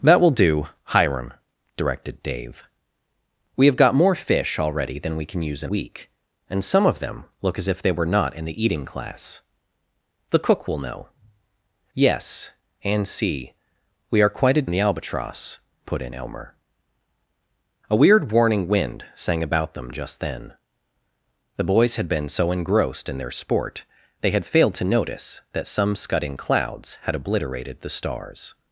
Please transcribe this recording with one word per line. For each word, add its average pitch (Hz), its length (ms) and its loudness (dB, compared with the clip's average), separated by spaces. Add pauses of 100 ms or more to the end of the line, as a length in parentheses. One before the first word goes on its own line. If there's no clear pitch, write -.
"That 165 160 8
will 175 120 6
do, 80 360 4 (180)
Hiram," 69 480 0 (440)
directed 67 460 -4
Dave. 62 400 -8 (920)
"We 135 120 6
have 139 80 6
got 127 180 6
more 170 220 4
fish - 420 0
already 73 400 -2
than 80 180 -4
we 78 100 -4
can 85 180 -6
use 73 200 -4
in 73 80 -6
week, - 400 -6 (380)
and 98 140 -2
some 196 220 2
of 147 140 2
them - 260 -8 (160)
look 92 160 0
as 92 120 -2
if 92 120 -2
they 95 100 2
were 82 200 0
not 95 240 2
in 80 100 -8
the 80 180 -6
eating 82 220 0
class. - 560 -8 (880)
The 160 100 2
cook - 280 2
will 78 120 -2
know." 58 300 -8 (880)
"Yes, - 560 0 (320)
and 101 260 0
see, 73 440 -2 (580)
we 107 100 4
are 104 80 6
quite 135 300 2
a 131 120 -4
the 87 100 0
Albatross," - 760 -4 (260)
put 69 180 -4
in 62 140 -8
Elmer. 57 420 -10 (1300)
A 110 80 2
weird 165 340 6
warning 110 360 4
wind 71 380 0 (100)
sang 82 260 0
about 80 320 0
them 62 180 -10
just 69 280 -8
then. 62 340 -8 (1040)
The 85 100 -2
boys 110 280 4
had 90 140 -4
been 76 200 -2
so 87 220 0
engrossed 90 580 0
in 69 80 -6
their 64 140 -6
sport - 540 -4 (360)
they 98 100 2
had 98 140 0
failed 143 300 4
to 92 100 -2
notice 92 560 -2 (120)
that - 140 -4
some 104 280 0
scudding 80 420 -4
clouds 58 680 -4
had - 120 -2
obliterated 67 680 -4
the - 80 -8
stars. 50 680 -8 (160)